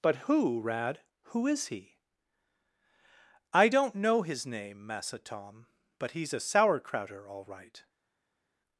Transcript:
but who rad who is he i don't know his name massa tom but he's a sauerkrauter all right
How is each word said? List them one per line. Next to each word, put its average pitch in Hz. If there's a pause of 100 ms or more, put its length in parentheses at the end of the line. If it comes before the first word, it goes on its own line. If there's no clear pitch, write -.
but 151
who 196
rad 113 (240)
who 233
is 285
he - (1600)
i 202
don't 262
know 220
his 156
name 101
massa 110
tom 104 (300)
but 123
he's 160
a 127
sauerkrauter 113
all 98
right 95 (960)